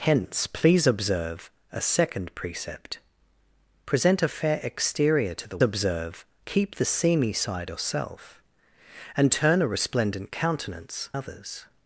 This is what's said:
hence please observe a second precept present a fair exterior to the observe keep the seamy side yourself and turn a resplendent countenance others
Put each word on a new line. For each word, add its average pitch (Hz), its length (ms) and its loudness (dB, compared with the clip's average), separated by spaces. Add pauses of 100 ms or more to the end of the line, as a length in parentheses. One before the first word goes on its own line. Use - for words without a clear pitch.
hence - 460 0
please 165 400 4
observe 95 640 -2 (200)
a 98 80 -8
second - 540 0
precept - 640 -10 (880)
present 180 380 4
a 160 40 2
fair 151 360 -2
exterior 139 720 0
to - 120 -10
the 92 140 -10
observe 95 640 -2 (200)
keep 202 300 -2
the - 80 -2
seamy 156 480 2
side 92 400 -6
yourself - 720 -8 (720)
and 139 160 6
turn 160 300 4
a 156 80 2
resplendent 101 640 -2
countenance - 800 -4
others - 560 -10 (180)